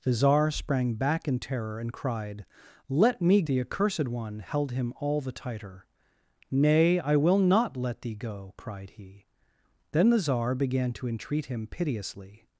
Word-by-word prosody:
The 130 - +2
Tsar 140 +5 +4
sprang 130 -5 -1
back 145 +7 -1
in 130 -3 +1
terror, 115 -4 -5
and 115 +1 -6
cried," 105 -6 -6 0.5
Let 195 - +3
me 190 +3 +5
the 135 -4 0
Accursed 175 +1 -1
One 110 -3 -6
held 145 +5 -3
him 125 -1 -3
all 145 +1 -1
the 130 -2 -6
tighter." 105 -7 -10 0.7
Nay, 155 +5 +5
I 150 -3 +2
will 175 +7 +4
not 195 - +3
let 125 -1 -4
thee 115 -2 -6
go!" 100 -3 -9
cried 95 -2 -11
he. 100 -2 -19 0.7
Then 175 +8 +5
the 235 -1 +5
Tsar 125 -7 0
began 130 -2 -1
to 110 +3 -8
entreat 130 +6 -4
him 115 -4 -6
piteously. 110 - -6
130 Hz, 165 wpm, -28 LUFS, 110-150 Hz, 0.7 s, me